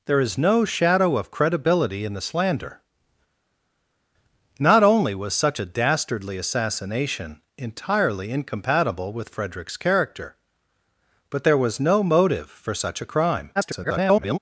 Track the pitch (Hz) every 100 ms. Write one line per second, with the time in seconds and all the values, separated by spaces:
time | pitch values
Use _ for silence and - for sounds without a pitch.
0 | - 143 123 127 170 226 214 - 170 185
1 | 185 127 - - 151 165 147 180 117 98
2 | 107 101 - 165 190 135 73 - _ _
3 | _ _ _ _ _ _ _ _ _ _
4 | _ _ _ _ _ - 151 220 202 226
5 | 139 95 101 - 151 143 92 117 123 127
6 | - 113 98 95 - 123 110 - 98 110
7 | 143 - 82 76 _ - 123 - - 208
8 | 160 98 101 135 139 113 107 151 143 87
9 | 92 113 110 - 101 90 82 - 175 190
10 | 147 - - _ _ _ _ _ _ _
11 | _ _ _ 139 156 147 123 107 143 208
12 | 190 160 190 101 - - - 101 92 -
13 | - 151 170 127 73 98 - - 87 101
14 | 190 208 - 135